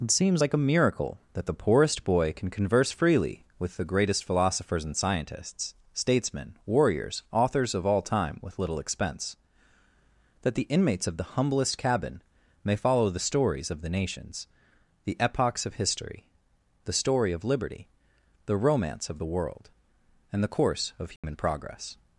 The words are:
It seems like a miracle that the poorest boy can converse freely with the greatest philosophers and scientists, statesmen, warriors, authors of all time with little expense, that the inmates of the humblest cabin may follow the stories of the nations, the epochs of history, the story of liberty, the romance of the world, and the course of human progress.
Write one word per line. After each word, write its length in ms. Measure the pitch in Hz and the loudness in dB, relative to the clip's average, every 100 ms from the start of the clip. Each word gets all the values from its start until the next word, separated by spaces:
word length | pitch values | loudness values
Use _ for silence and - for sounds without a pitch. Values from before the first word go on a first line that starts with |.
It 80 | 120 | 0
seems 320 | - 190 175 | 2 4 4
like 140 | 147 | 4
a 160 | 147 139 | 4 4
miracle 500 | 160 131 - 71 - _ | 6 4 2 -6 -6 _
that 140 | - - | -6 -6
the 60 | |
poorest 520 | 82 - 120 151 - | -2 4 6 6 2
boy 260 | - 87 80 | 2 4 2
can 220 | - 92 | 0 -6
converse 400 | 98 98 117 135 | -2 2 4 2
freely 560 | - 170 147 73 - - _ | 2 4 4 2 -6 -20 _
with 180 | 90 - | -8 -6
the 80 | |
greatest 400 | 85 95 101 98 | -2 2 2 0
philosophers 600 | - 90 92 - - 85 | 0 2 2 0 -4 -4
and 100 | 78 | -4
scientists, 760 | - 95 90 73 - - - - - _ | -2 -2 -2 -4 -12 -14 -12 -12 -12 _
statesmen, 600 | - - 127 - 73 60 - - | -4 2 2 0 -10 -12 -14 -2
warriors, 560 | 120 139 76 50 - _ | 2 2 2 -6 -10 _
authors 400 | 107 127 143 123 | 0 2 0 -2
of 140 | 95 92 | 0 2
all 160 | 101 | 0
time 360 | - 110 80 - | 2 -2 -2 -6
with 160 | 87 - | -12 -6
little 200 | 87 80 | -4 -4
expense, 580 | - - 92 - - - _ _ _ _ _ _ _ _ _ _ | -6 -4 -4 -4 -12 -12 _ _ _ _ _ _ _ _ _ _
that 100 | 127 | -4
the 140 | 120 - | -4 0
inmates 400 | 160 180 92 - | 2 2 0 -4
of 100 | 80 | -6
the 160 | 87 | -6
humblest 460 | - 139 135 131 - | -2 0 0 0 -2
cabin 420 | 131 123 65 64 _ _ _ _ | 0 0 -2 -10 _ _ _ _
may 120 | 104 | -2
follow 340 | 101 127 127 107 | 0 2 4 2
the 100 | 87 | 0
stories 520 | - 143 123 69 78 | -2 2 2 0 -4
of 100 | 80 | -6
the 80 | 80 | -4
nations, 580 | 92 92 - - - - _ _ _ _ _ | -2 -2 -6 -12 -14 -16 _ _ _ _ _
the 140 | - - | -8 0
epochs 460 | 120 - 123 - | 0 2 0 -2
of 100 | 104 | -8
history, 520 | - 95 - - - _ _ _ _ _ _ | -2 -2 -2 -8 -14 _ _ _ _ _ _
the 80 | - | -6
story 400 | - - 131 104 | -2 2 2 2
of 100 | 85 | 0
liberty, 460 | 104 135 78 - - _ _ _ _ _ | 0 -2 -2 -8 -18 _ _ _ _ _
the 120 | - 101 | -2 2
romance 520 | 127 147 82 - - | 4 2 0 -4 -10
of 100 | 76 | -6
the 80 | |
world, 440 | 80 87 76 - - _ _ _ _ _ _ | -4 -2 -4 -6 -20 _ _ _ _ _ _
and 140 | 101 | -2
the 60 | 104 | -2
course 420 | - 127 71 - - | 2 0 0 -6 -8
of 120 | 87 | -12
human 260 | - 78 73 | -8 -10 -2
progress. 580 | 85 73 67 - - - _ | -2 -2 -8 -14 -16 -16 _